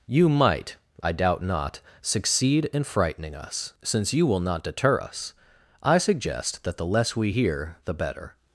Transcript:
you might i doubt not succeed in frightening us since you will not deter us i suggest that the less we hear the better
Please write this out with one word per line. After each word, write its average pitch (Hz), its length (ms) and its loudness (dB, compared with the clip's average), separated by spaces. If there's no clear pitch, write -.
you 160 220 4
might 139 500 4
i 87 120 0
doubt 87 300 2
not 82 380 -2
succeed 143 640 0
in 143 180 -2
frightening 80 500 -2
us - 480 -10
since 107 300 -2
you 160 140 4
will 98 140 2
not 87 240 -2
deter 127 360 0
us - 360 -10
i 165 160 4
suggest 113 680 -2
that 90 140 -4
the 85 80 -4
less 110 300 0
we 107 160 0
hear 82 540 -2
the 90 100 -4
better 78 420 -6